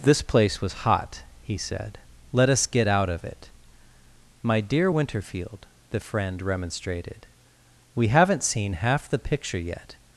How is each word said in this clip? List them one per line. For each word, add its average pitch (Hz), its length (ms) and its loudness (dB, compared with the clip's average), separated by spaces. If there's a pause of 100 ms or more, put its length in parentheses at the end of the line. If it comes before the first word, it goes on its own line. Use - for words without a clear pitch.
"This 143 200 6
place 107 380 2
was 98 120 -4
hot," - 480 0 (200)
he 101 160 -6
said; 101 420 -8 (320)
"let 127 180 4
us 131 160 2
get 113 220 2
out 98 220 4
of 85 140 -4
it!" - 260 -14 (920)
"My 110 200 2
dear 147 280 0
Winterfield!" 110 800 -4 (240)
the 110 100 -2
friend 95 400 -4
remonstrated, 92 840 -6 (680)
"we 120 140 2
haven't 160 360 4
seen 101 300 -2
half 120 360 -2
the 139 80 0
picture - 400 -4
yet." 85 380 -8 (200)